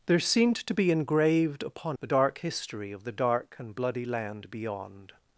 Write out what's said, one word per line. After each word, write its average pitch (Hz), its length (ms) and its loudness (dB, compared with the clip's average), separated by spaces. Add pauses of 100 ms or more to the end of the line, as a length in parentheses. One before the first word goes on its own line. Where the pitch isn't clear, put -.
There 170 120 6
seemed 233 360 4
to - 180 -6
be 185 180 4
engraved 156 720 2
upon - 360 -8
the 123 80 -10
dark 135 340 4
history 104 540 -8
of 98 100 -12
the 117 80 -6
dark 120 480 0
and 113 160 -12
bloody 123 300 -2
land 107 440 -6
beyond. 98 640 -8 (240)